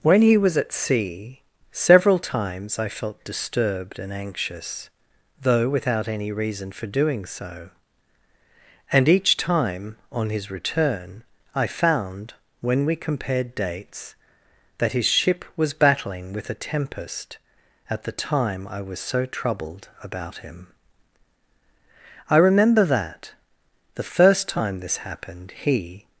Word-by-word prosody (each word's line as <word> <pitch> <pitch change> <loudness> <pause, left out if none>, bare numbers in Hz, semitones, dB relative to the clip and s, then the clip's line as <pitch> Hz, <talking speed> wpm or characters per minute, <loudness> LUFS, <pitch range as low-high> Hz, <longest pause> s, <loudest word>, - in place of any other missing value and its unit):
"When 190 +8 +7
he 225 0 +8
was 190 -6 +3
at - - -1
sea, 110 +1 -2 0.3
several 185 +2 +7
times 100 - -5
I 110 -2 -2
felt 105 0 -8
disturbed 100 -5 -3
and 95 0 -8
anxious, 100 -1 -7 0.5
though 125 -2 +2
without 120 -5 -1
any 105 -1 -4
reason 105 -2 -5
for 110 +3 -9
doing 135 -2 -1
so; 85 0 -11 1.2
and 135 0 +5
each 185 +4 +6
time, 110 - -2
on 110 -3 -3
his 105 -2 -5
return, 100 - -2 0.3
I - - 0
found, 110 - -1 0.3
when 125 +3 +1
we 165 +2 +1
compared 130 -5 -4
dates, 95 -3 -7 0.6
that - - 0
his 125 -3 0
ship 180 -1 +3
was 155 -4 -1
battling 100 -11 +2
with 105 - -8
a - - -4
tempest 145 -3 -6 0.5
at - - -6
the - - -4
time 110 -10 -2
I 100 +1 -8
was 95 -2 -9
so 125 0 -2
troubled 95 -8 -6
about - - -9
him. 90 +2 -16 1.5
I 155 - +5
remember 205 +5 +7
that, 110 - -3 0.6
the - - -5
first 195 +2 +5
time 100 -4 -2
this 90 0 -2
happened, 90 +1 -12
he 100 - -3
110 Hz, 130 wpm, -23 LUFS, 95-145 Hz, 1.5 s, he